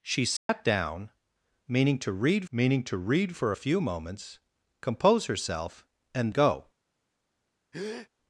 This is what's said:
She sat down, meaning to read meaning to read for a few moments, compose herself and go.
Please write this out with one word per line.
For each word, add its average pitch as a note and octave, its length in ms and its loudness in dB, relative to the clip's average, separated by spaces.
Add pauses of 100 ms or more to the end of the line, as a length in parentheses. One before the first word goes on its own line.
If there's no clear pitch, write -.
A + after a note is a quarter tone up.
She - 240 0
sat - 380 -4
down, F#2 480 0 (560)
meaning C3+ 320 4
to G#2+ 120 -4
read A2+ 400 0
meaning B2+ 340 2
to - 120 -4
read D#3+ 400 -2
for A2+ 160 0
a F#2+ 60 0
few E3+ 260 -2
moments, F2 580 -6 (420)
compose F#3 440 2
herself F2 600 -6 (280)
and A#2 180 0
go. G#2+ 360 2 (1600)